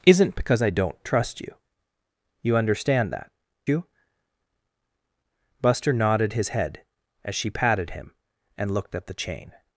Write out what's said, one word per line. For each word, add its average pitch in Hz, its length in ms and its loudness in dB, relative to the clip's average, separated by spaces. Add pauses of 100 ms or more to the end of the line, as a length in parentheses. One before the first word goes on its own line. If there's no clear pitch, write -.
isn't 185 300 6
because 117 260 2
I 110 100 2
don't 90 320 -2
trust - 380 -2
you. - 120 -12 (880)
You 117 160 2
understand 113 560 0
that, - 160 -10 (380)
you?" 156 180 0 (1700)
Buster 127 320 2
nodded 110 400 2
his 110 180 -4
head, 87 340 -4 (400)
as 98 120 -8
she 110 140 -4
patted 101 400 -2
him, - 220 -12 (440)
and 101 160 -6
looked 98 240 -6
at 85 120 -10
the 92 60 -12
chain. - 380 -12 (240)